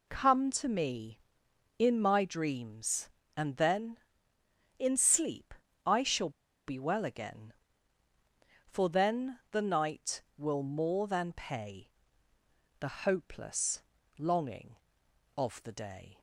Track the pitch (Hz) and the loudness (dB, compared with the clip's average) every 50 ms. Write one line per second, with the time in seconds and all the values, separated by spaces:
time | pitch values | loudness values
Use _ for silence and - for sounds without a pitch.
0 | _ _ - - - 269 262 262 269 269 - - - 269 220 185 156 135 123 117 | _ _ -8 4 6 6 6 6 4 0 -2 -2 -2 0 0 2 0 0 -2 -6
1 | 110 110 110 _ _ _ _ _ _ _ _ _ _ _ _ _ 226 247 240 226 | -8 -12 -14 _ _ _ _ _ _ _ _ _ _ _ _ _ 4 4 4 4
2 | 208 196 202 202 196 185 - 165 160 151 135 123 120 110 104 110 113 - - - | 4 4 4 4 2 0 -2 -2 -2 -2 -2 -4 -8 -10 -12 -8 -4 -4 -4 -4
3 | - - _ _ _ _ _ - 151 147 131 - 160 160 185 208 226 226 233 - | -4 -10 _ _ _ _ _ -2 -2 -2 2 2 4 4 4 2 -2 -8 -12 -16
4 | _ _ _ _ _ _ _ _ _ _ _ _ _ _ _ _ 262 262 269 254 | _ _ _ _ _ _ _ _ _ _ _ _ _ _ _ _ 0 2 2 4
5 | - - - - 320 233 110 - - _ - - _ _ _ _ _ 175 202 240 | 6 6 4 4 2 -2 -4 -8 -12 _ -20 -20 _ _ _ _ _ 2 2 2
6 | 269 - - - 196 156 - _ _ _ _ _ _ - 135 131 131 156 185 220 | 2 0 0 0 -2 -4 -4 _ _ _ _ _ _ -8 -8 -4 -2 0 0 0
7 | 196 135 - - 107 101 98 110 110 110 - _ _ _ _ _ _ _ _ _ | -2 -4 -6 -6 -10 -10 -10 -14 -18 -20 -20 _ _ _ _ _ _ _ _ _
8 | _ _ _ _ _ _ _ _ _ _ _ - _ - - - 190 175 160 185 | _ _ _ _ _ _ _ _ _ _ _ -20 _ -8 0 0 0 2 4 4
9 | 196 208 226 247 254 262 254 - _ _ - 214 208 202 180 156 156 156 - - | 4 4 2 -2 -4 -6 -8 -12 _ _ -4 -2 0 2 2 2 2 0 -2 -6
10 | _ - - - _ _ _ - 147 151 147 143 139 135 143 151 160 165 180 196 | _ -8 -8 -8 _ _ _ -4 -2 0 0 0 -2 -2 -2 0 0 2 2 0
11 | 208 202 196 180 175 175 165 - - - 143 117 107 104 98 95 - _ _ _ | 0 0 0 -2 -2 -2 -6 -10 -8 -8 -6 -6 -6 -10 -12 -16 -20 _ _ _
12 | _ _ _ _ _ _ _ _ _ _ _ _ _ _ _ _ - 135 - - | _ _ _ _ _ _ _ _ _ _ _ _ _ _ _ _ -8 -8 -6 -2
13 | - 202 190 180 _ _ - - - - - - - - - - _ _ _ _ | 0 0 0 0 _ _ -14 -14 -12 -8 -6 -4 -2 -2 -4 -6 _ _ _ _
14 | _ _ _ - 147 170 175 175 151 123 98 - - - 113 _ _ _ _ _ | _ _ _ -6 -2 0 0 0 0 -4 -8 -10 -14 -18 -20 _ _ _ _ _
15 | _ _ _ _ _ _ _ - 135 113 - - _ 117 104 - 107 101 92 92 | _ _ _ _ _ _ _ -4 -4 -4 -4 -10 _ -12 -10 -10 -10 -10 -12 -14
16 | 90 92 - - | -16 -20 -20 -20